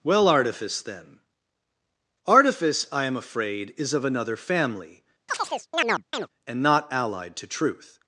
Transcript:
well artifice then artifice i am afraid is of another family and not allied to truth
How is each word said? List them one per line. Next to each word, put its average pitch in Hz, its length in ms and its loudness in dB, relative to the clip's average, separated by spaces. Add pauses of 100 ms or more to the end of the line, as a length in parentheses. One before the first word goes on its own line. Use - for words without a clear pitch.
well 196 240 4
artifice 120 540 0
then - 380 -16 (1040)
artifice 220 680 4
i 139 140 -2
am 131 100 -2
afraid 104 640 -6
is 143 160 -4
of 139 100 0
another 120 320 -2
family 107 680 -4 (1400)
and 123 160 -6
not 147 320 4
allied 101 440 -4
to - 100 -14
truth - 640 -6